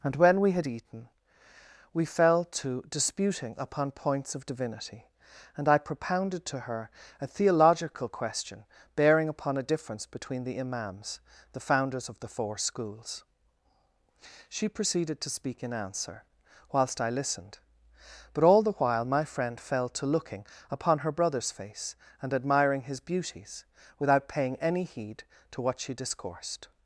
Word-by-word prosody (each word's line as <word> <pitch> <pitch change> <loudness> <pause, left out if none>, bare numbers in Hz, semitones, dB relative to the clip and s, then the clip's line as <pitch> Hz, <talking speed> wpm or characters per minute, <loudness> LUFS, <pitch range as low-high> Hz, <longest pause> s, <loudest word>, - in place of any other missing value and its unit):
And 140 -1 -2
when 175 +4 +8
we 200 0 +5
had 175 -5 -1
eaten 115 -1 -10 0.8
we 165 0 +1
fell 165 +2 +5
to 130 -6 -4
disputing 155 - 0
upon 140 +1 -4
points 140 0 -2
of 140 -1 -10
divinity, 120 -5 -8 0.5
and 145 0 -4
I 150 0 +9
propounded 180 +4 -3
to 135 -3 -5
her 115 -2 -7 0.3
a 140 - -6
theological 165 -4 +5
question - - -6 0.3
bearing 155 +1 +7
upon 145 -2 -3
a 135 - -2
difference 125 -7 -3
between 125 -2 -8
the 130 -1 -6
Imams, 110 - -6 0.3
the - - -10
Founders 135 -2 +1
of 120 -4 -14
the - - -10
Four 105 0 -5
Schools. 110 0 -4 1.2
She 215 - -2
proceeded 175 -8 0
to - - -4
speak 130 -2 -5
in 120 -1 -5
answer, 100 -4 -6 0.5
whilst 130 -1 +2
I 115 - +1
listened; 135 +3 -4 0.7
but 150 +2 +4
all 200 +5 +10
the 215 -2 0
while 115 -1 +2
my 140 +5 +1
friend 120 -5 -4
fell 125 -1 -2
to 140 - -5
looking 140 -10 -2 0.2
upon 155 +3 +2
her 155 +2 -1
brother's 150 -7 +1
face 100 +2 -9 0.2
and 135 0 -5
admiring 140 +1 +3
his 135 -1 -8
beauties 175 +1 -6 0.3
without 140 -1 +4
paying 130 -3 -1
any 180 +3 0
heed 110 -8 -12 0.3
to - - -7
what 130 0 -1
she 135 - -5
discoursed. 130 +1 -7
140 Hz, 150 wpm, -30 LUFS, 125-160 Hz, 1.2 s, all